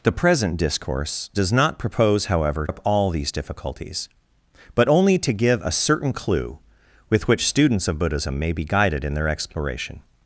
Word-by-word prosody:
The - - +4
present 175 - +2
discourse 75 -3 -3
does 100 0 0
not 130 +6 +3
propose, 105 -3 +1
however, 80 -4 -1
up - - -8
all 100 -2 +2
these 75 -3 -3
difficulties, - - -8 0.6
but 120 +2 +4
only 185 +4 +5
to 135 - 0
give 120 +2 +2
a - - -4
certain 150 -3 +2
clue - - -3 0.5
with 110 +1 +1
which 120 - +3
students 120 - +3
of 80 -4 -2
Buddhism 75 -4 -2
may 80 +2 -1
be 80 0 -5
guided 95 -4 +1
in 70 -1 -4
their 75 +1 -1
exploration. 75 -3 -5
95 Hz, 170 wpm, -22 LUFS, 75-120 Hz, 0.6 s, only